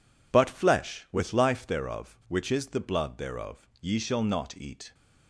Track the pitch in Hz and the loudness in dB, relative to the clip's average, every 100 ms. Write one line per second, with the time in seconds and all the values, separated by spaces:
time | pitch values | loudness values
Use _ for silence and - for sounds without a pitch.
0 | _ _ _ 120 131 - 180 123 - - | _ _ _ 4 4 2 4 4 0 -14
1 | - 95 95 113 131 123 - 80 64 55 | -4 -2 0 2 2 2 -2 -2 -2 -8
2 | 57 - _ 90 - 135 135 - 104 87 | -10 -20 _ -2 0 -2 0 -6 0 0
3 | 73 60 67 60 50 55 _ _ 85 110 | 0 -6 -8 -6 -8 -12 _ _ -2 -2
4 | 113 120 107 92 69 - 69 - - _ | 0 0 2 0 -4 -10 -12 -12 -18 _
5 | _ _ | _ _